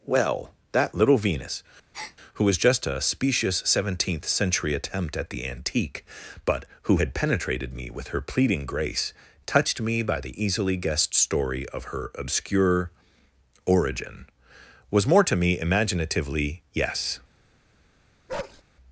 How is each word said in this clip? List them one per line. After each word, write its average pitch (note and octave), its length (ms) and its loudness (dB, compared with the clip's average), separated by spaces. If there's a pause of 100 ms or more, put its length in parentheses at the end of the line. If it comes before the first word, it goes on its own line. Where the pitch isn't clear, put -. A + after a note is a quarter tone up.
Well! F#2+ 480 0 (200)
that C3+ 220 2
little A#2 220 6
Venus, F2 460 -2 (720)
who G#2+ 100 2
was G2 140 4
just - 280 4
a C2+ 140 -2
specious - 640 -2
seventeenth F#2 640 0
century E2+ 460 0
attempt D2+ 440 -4
at D2 140 -6
the B1+ 140 -6
'antique,' C2 600 -4 (400)
but C#2 200 -2 (180)
who F#2 160 4
had D2 180 2
penetrated C#2+ 580 -2
me A#1+ 160 -10
with B1 200 -10
her C#2 120 -4
pleading F2+ 460 0
grace, C#2+ 480 -4 (320)
touched - 340 2
me A2+ 220 0
by E2 180 0
the C2+ 240 -6
easily F#2+ 320 0
guessed D#2+ 380 0
story C2 560 0
of B1+ 140 -8
her B1+ 320 -8
obscure, F2+ 760 0 (760)
origin, C2+ 600 0 (640)
was G2+ 160 4
more F3+ 180 8
to G#2+ 120 2
me F2 220 2
imaginatively D#2+ 1040 -2 (120)
yes! - 440 -4 (1700)